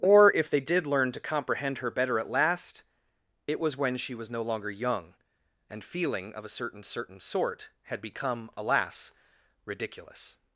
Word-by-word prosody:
Or, 205 +2 +11
if 155 -1 +2
they 145 - +4
did 170 +4 +2
learn 135 -3 +3
to - - -8
comprehend 140 -2 -1
her 120 -2 -3
better 125 -1 +2
at 110 - -3
last, - - +1 0.6
it 150 - -1
was 155 -4 0
when 130 -3 +1
she 125 0 -4
was 115 0 -9
no 115 -1 -3
longer 110 -2 -3
young, 100 -5 -2 0.6
and 105 0 -11
feeling 110 - -3
of 110 - -10
a 110 - -10
certain 105 -3 -6
certain - - -6
sort - - -2
had - - -7
become, 115 0 -4
alas! - - +1 0.5
ridiculous. - - -8
125 Hz, 170 wpm, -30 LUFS, 110-145 Hz, 0.6 s, Or